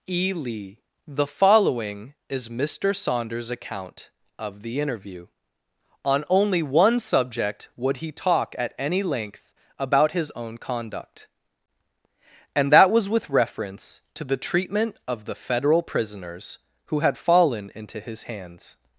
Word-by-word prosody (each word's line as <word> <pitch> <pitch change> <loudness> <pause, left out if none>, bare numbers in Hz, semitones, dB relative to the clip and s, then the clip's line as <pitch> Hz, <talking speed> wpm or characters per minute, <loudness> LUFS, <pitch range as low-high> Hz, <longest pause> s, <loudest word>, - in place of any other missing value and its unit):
E. 185 +1 0
Lee." 110 - -7 0.3
The 145 -2 -1
following 140 - +3
is 130 -4 -3
Mister 145 +11 0
Saunders' 120 - -2
account 100 -6 -9 0.3
of 105 -1 -8
the 120 +4 -4
interview;" 100 -11 -5 0.8
On 140 +1 +2
only 190 -2 +3
one 180 - +5
subject 125 - 0
would 130 +2 -1
he 160 -1 -7
talk 175 +3 0
at 120 -1 -3
any 170 +8 0
length 120 - -5 0.2
about 140 +3 +3
his 165 -4 -2
own 115 -1 -9
conduct, 120 -2 -8 1.3
and 140 0 +3
that 190 - +11
was 220 -1 +3
with 225 -4 0
reference 110 -7 -2
to 155 - -5
the 135 -1 -1
treatment 205 +5 -1
of 115 -4 -5
the - - -6
Federal 145 +7 +2
prisoners 95 - -5 0.3
who 150 - -1
had 160 - +2
fallen 150 - +3
into 110 0 -7
his 110 +1 -7
hands. 90 - -11
135 Hz, 135 wpm, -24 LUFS, 110-170 Hz, 1.3 s, that